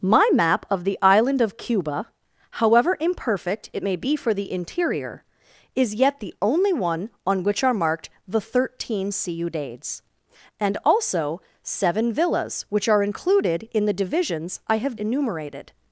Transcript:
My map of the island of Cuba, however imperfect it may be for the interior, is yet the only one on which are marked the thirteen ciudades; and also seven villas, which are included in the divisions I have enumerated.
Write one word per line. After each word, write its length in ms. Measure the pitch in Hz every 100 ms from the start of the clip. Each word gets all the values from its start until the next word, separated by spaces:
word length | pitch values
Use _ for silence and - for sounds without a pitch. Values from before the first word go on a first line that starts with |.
My 260 | 185 240 466
map 320 | 269 165 185 -
of 120 | 185
the 140 | 175 -
island 420 | 190 202 247 277
of 160 | 220 -
Cuba, 500 | - 226 147 143 - _ _ _ _
however 440 | - 220 226 269 370
imperfect 680 | 330 359 - 196 175 214 -
it 120 | 196
may 120 | 196
be 200 | 180 226
for 180 | 302 240
the 180 | 202 202
interior, 720 | 180 170 - 339 170 127 - _ _ _ _ _
is 180 | - 240
yet 260 | 208 262 277
the 140 | 202 -
only 320 | 208 320 392
one 380 | 311 175 165 214 _ -
on 160 | 196
which 200 | 180 202
are 100 | 262
marked 360 | 226 160 165 - _ -
the 140 | 214
thirteen 680 | - 254 262 _ - 208 196
ciudades; 920 | - - 170 170 156 139 123 - - _ _ _ _ - _
and 160 | 202 202
also 560 | - 427 - 180 147 170 _ _
seven 500 | - - 185 180 233
villas, 540 | 220 349 180 113 - -
which 200 | 202 226
are 140 | 208
included 680 | 202 202 349 403 202 165 214
in 100 | 214
the 80 | 208
divisions 680 | 185 185 311 330 160 170 -
I 120 | - 220
have 180 | 262 214
enumerated. 760 | 214 262 269 165 151 139 - _ _